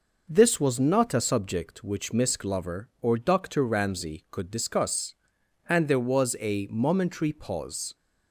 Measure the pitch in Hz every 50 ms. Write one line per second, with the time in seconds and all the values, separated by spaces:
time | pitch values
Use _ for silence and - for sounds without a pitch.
0 | _ _ _ _ _ - 156 185 233 240 - - 147 135 123 123 131 147 185 226
1 | 233 - - 120 - - 135 120 98 92 98 87 82 - _ - - 98 101 98
2 | - - - 113 127 127 - - - 98 98 95 87 87 85 95 110 _ _ _
3 | - 117 117 120 120 - 180 185 185 - - 151 135 113 110 104 101 98 95 87
4 | 85 80 78 78 _ _ - 101 90 87 107 117 - - - 196 127 90 - -
5 | - - - _ _ _ _ _ _ _ _ _ _ - 170 175 160 143 143 127
6 | 120 123 131 135 131 120 - - 110 107 101 101 101 101 110 110 120 147 180 190
7 | 185 175 - - 160 151 151 - - - 98 78 64 67 80 - - - - _
8 | _ _ _ _ _ _